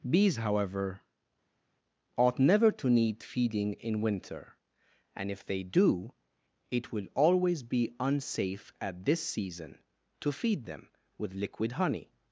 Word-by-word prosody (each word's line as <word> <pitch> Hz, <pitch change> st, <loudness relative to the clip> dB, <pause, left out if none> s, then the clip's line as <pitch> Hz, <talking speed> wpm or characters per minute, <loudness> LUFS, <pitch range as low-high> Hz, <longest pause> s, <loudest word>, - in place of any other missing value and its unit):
Bees 185 Hz, -, +5 dB
however, 100 Hz, -3 st, -1 dB, 1.2 s
ought 125 Hz, +1 st, +4 dB
never 210 Hz, +11 st, +7 dB
to 135 Hz, -10 st, -2 dB
need 115 Hz, -2 st, +3 dB
feeding 110 Hz, -4 st, -1 dB
in 110 Hz, 0 st, -3 dB
Winter, 105 Hz, -4 st, -4 dB, 0.6 s
and 100 Hz, +1 st, -4 dB
if 95 Hz, -1 st, -9 dB
they 95 Hz, -1 st, -3 dB
do, 100 Hz, -, +3 dB, 0.6 s
it 120 Hz, -1 st, -3 dB
will 105 Hz, -3 st, -4 dB
always 175 Hz, +1 st, +4 dB
be 120 Hz, 0 st, -1 dB
unsafe 130 Hz, -7 st, -2 dB
at 90 Hz, -1 st, -7 dB
this 165 Hz, +3 st, +2 dB
season 85 Hz, -7 st, -5 dB, 0.4 s
to 145 Hz, -, 0 dB
feed 165 Hz, -, -1 dB
them 75 Hz, -4 st, -12 dB, 0.3 s
with 105 Hz, -3 st, -5 dB
liquid 105 Hz, +4 st, -3 dB
honey. -, -, -1 dB
115 Hz, 130 wpm, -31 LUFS, 100-135 Hz, 1.2 s, never